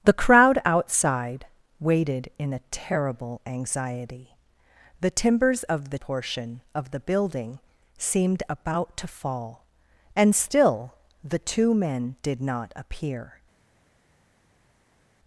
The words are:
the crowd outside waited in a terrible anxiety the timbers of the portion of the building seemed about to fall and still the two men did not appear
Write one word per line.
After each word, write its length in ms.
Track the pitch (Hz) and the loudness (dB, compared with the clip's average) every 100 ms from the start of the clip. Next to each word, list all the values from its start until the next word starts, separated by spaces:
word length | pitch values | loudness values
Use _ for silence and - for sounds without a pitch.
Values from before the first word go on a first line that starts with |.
the 100 | - | 4
crowd 460 | 196 - 240 262 269 | 4 8 8 8 6
outside 800 | 175 170 - - 156 127 120 131 - _ _ _ | 2 2 2 0 0 0 -4 -10 -14 _ _ _
waited 500 | 156 160 151 131 127 - | 2 2 2 -4 -8 -8
in 140 | 143 | -6
a 80 | 127 _ | -6 _
terrible 680 | - - 165 139 120 120 120 | -12 -4 -2 -2 -4 -10 -10
anxiety 880 | - 127 127 139 127 123 120 127 127 _ _ _ _ _ - - | -10 -8 -6 -6 -6 -8 -10 -14 -20 _ _ _ _ _ -20 -4
the 120 | 185 | -2
timbers 500 | - 233 233 262 254 | 2 2 4 2 0
of 280 | - 160 139 | -2 -4 -4
the 80 | |
portion 680 | 139 - 131 - - 117 120 _ | -10 -6 -8 -6 -8 -10 -12 _
of 160 | 151 131 | -10 -8
the 80 | 139 | -10
building 600 | - 190 202 135 113 135 _ _ _ - | -2 -2 0 -4 -8 -12 _ _ _ -10
seemed 460 | - 190 180 185 - | -2 0 2 0 -4
about 480 | 147 - 165 175 - | -6 -4 -2 -4 -8
to 80 | - | -14
fall 580 | - 143 127 117 120 _ _ _ _ _ | -8 -6 -6 -8 -14 _ _ _ _ _
and 200 | - 208 | 2 4
still 640 | 202 - 285 240 110 123 _ _ _ | 4 2 4 4 2 -8 _ _ _
the 160 | 143 165 | -6 -6
two 360 | - - 233 | -2 2 2
men 420 | 220 170 131 123 131 | 2 0 -2 -4 -6
did 180 | 147 127 | -6 -4
not 320 | 135 120 113 | -4 -4 -8
appear 640 | - - - 151 123 - - _ _ _ _ _ _ _ _ _ _ _ _ _ _ _ _ _ _ | -14 -12 -8 -6 -6 -12 -20 _ _ _ _ _ _ _ _ _ _ _ _ _ _ _ _ _ _